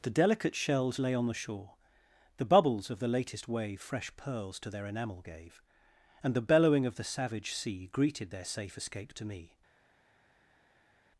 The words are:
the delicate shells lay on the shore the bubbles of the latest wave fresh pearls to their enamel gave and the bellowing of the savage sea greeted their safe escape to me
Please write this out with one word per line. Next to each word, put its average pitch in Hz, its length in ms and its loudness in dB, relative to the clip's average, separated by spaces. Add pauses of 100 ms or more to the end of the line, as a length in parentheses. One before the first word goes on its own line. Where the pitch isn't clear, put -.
the 131 60 -4
delicate 175 460 4
shells 131 440 0
lay 127 160 2
on 123 140 2
the 117 60 -2
shore 98 420 -8 (600)
the 127 80 -2
bubbles 127 440 6
of 107 100 -6
the 123 80 0
latest 120 420 -2
wave 107 320 -4
fresh - 340 -6
pearls 110 440 -8
to 113 100 -10
their 101 160 -6
enamel 101 360 -6
gave 82 380 -16 (640)
and 127 140 0
the 123 60 2
bellowing 151 440 6
of 120 100 -2
the 117 80 -8
savage 113 480 -4
sea 92 360 -6
greeted 131 420 0
their 92 160 -10
safe 101 320 -8
escape - 380 -10
to - 100 -10
me 95 320 -10 (1600)